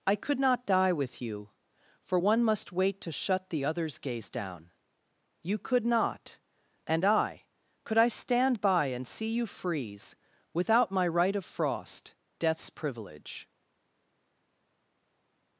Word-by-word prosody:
I 200 Hz, -, +5 dB
could 280 Hz, +7 st, -2 dB
not 255 Hz, -2 st, +3 dB
die 185 Hz, -1 st, +4 dB
with 140 Hz, -8 st, -3 dB
you, 105 Hz, -3 st, -6 dB, 0.5 s
For 185 Hz, -, 0 dB
one 210 Hz, +6 st, +4 dB
must 215 Hz, -2 st, 0 dB
wait 190 Hz, +2 st, 0 dB
To 165 Hz, -, -6 dB
shut 185 Hz, +4 st, -1 dB
the 150 Hz, -5 st, -2 dB
other's 160 Hz, 0 st, -2 dB
gaze 120 Hz, -7 st, -6 dB
down, 90 Hz, -7 st, -7 dB, 0.7 s
You 205 Hz, +5 st, -2 dB
could 250 Hz, 0 st, +1 dB
not. 235 Hz, -1 st, 0 dB, 0.5 s
And 160 Hz, +2 st, +1 dB
I, 210 Hz, +2 st, +2 dB, 0.4 s
could 220 Hz, -, -3 dB
I 225 Hz, +1 st, +8 dB
stand 245 Hz, 0 st, +1 dB
by 185 Hz, -7 st, +4 dB
And 130 Hz, -1 st, -4 dB
see 220 Hz, -, -5 dB
you 235 Hz, 0 st, 0 dB
freeze, 140 Hz, -, -5 dB, 0.4 s
Without 220 Hz, +5 st, +3 dB
my 185 Hz, -2 st, +2 dB
right 175 Hz, +3 st, +2 dB
of 200 Hz, -4 st, -2 dB
frost, -, -, -4 dB, 0.2 s
Death's 160 Hz, -1 st, 0 dB
privilege? 115 Hz, -, -8 dB
185 Hz, 140 wpm, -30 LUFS, 140-220 Hz, 0.7 s, I